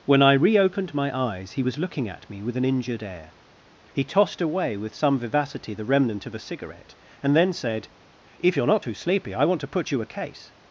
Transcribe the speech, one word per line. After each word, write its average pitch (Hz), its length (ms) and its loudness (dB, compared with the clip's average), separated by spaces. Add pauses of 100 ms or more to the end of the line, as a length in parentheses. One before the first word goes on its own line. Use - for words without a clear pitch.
When 139 180 6
I 139 100 8
reopened 190 600 2
my 139 200 -2
eyes 101 380 -4
he 135 100 -2
was 123 160 0
looking 151 300 -4
at - 220 -12
me 101 120 -10
with 113 140 -4
an 127 80 0
injured 123 400 -2
air. 85 320 -12 (580)
He 139 120 0
tossed - 340 2
away 160 380 -2
with 107 180 -6
some 139 240 2
vivacity 127 540 -4
the 107 100 -8
remnant 117 420 2
of 110 80 -8
a 110 60 -8
cigarette - 560 -14 (260)
and 143 140 2
then 180 160 4
said: 113 380 -4 (500)
"If 175 160 2
you're 123 100 2
not 156 160 4
too 113 140 -6
sleepy 165 400 -2
I 117 120 2
want 170 160 2
to - 140 -10
put - 160 -2
you 123 120 0
a 104 40 -6
case." - 460 -12 (180)